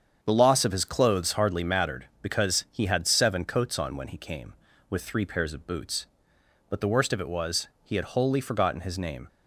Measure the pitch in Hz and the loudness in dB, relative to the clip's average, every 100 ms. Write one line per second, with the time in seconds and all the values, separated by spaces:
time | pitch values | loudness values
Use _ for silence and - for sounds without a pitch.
0 | _ _ - 110 127 135 117 92 - - | _ _ 0 6 6 6 2 0 -4 4
1 | 123 95 87 - 104 87 85 95 82 65 | 4 4 0 2 2 2 0 0 0 -4
2 | - _ 98 - 98 - - - 98 90 | -14 _ -4 0 0 0 -4 -4 0 0
3 | 82 - 117 92 87 127 117 - 69 69 | 2 4 4 2 -2 -2 -2 -4 -4 -6
4 | 67 - - 78 53 - _ _ _ 92 | -10 -12 -10 -12 -12 -20 _ _ _ -6
5 | - 113 101 90 80 73 - 85 67 - | -2 -2 -2 0 -2 -4 -6 -8 -4 -8
6 | - _ _ _ _ _ _ 101 104 117 | -8 _ _ _ _ _ _ -2 2 2
7 | 131 104 85 87 82 87 - _ _ 101 | 2 -2 -2 -4 -2 -4 -6 _ _ -4
8 | - 127 131 135 - 110 92 - 90 90 | -2 0 0 0 -2 0 2 0 -6 -4
9 | 85 64 65 _ | -6 -6 -14 _